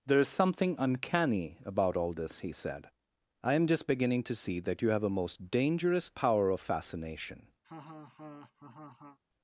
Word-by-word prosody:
"There 140 0 +5
is 140 - +5
something 185 0 +2
uncanny 130 - 0
about 100 -2 0
all 85 0 0
this," 80 -1 -4
he - - -7
said. - - -8 0.5
"I - - +2
am 165 +3 +4
just 165 -1 +2
beginning 125 -3 +1
to 120 - -3
see 95 -5 -2
that 90 0 -4
you 115 - +3
have 110 -1 +1
a 100 -2 +1
most 90 -1 -4
dangerous 170 +7 +2
power 105 -4 +2
of 95 - 0
fascination. 80 -3 -6
120 Hz, 155 wpm, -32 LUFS, 95-150 Hz, 0.5 s, There